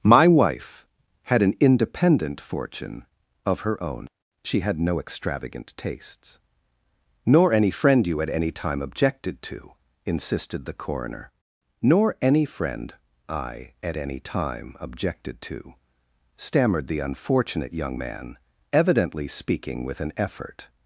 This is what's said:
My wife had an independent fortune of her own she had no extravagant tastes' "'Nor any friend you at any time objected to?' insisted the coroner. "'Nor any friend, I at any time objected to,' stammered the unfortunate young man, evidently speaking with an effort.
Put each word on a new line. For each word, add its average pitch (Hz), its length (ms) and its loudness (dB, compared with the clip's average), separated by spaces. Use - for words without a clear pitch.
My 127 240 10
wife 107 600 2
had 120 180 4
an 95 160 4
independent 120 800 4
fortune 60 640 -10
of 92 160 0
her 107 200 -4
own 64 260 -8
she - 180 -2
had 87 180 -2
no 85 200 0
extravagant - 760 -8
tastes' - 640 -12
"'Nor 160 260 6
any 107 180 4
friend 127 380 2
you 78 140 -2
at 78 80 -4
any 80 200 -2
time 71 320 -6
objected 80 600 -4
to?' - 320 -14
insisted 82 580 -4
the 73 80 -10
coroner. 60 600 -8
"'Nor 185 400 4
any 147 240 4
friend, 62 480 -6
I 62 460 -8
at 85 140 -6
any 71 240 -6
time 64 580 -6
objected - 640 -8
to,' - 320 -12
stammered 104 500 2
the 78 120 -2
unfortunate 69 720 -2
young 67 260 -4
man, 60 400 -10
evidently 110 520 2
speaking 67 560 -4
with 67 200 -6
an 78 160 -4
effort. - 500 -8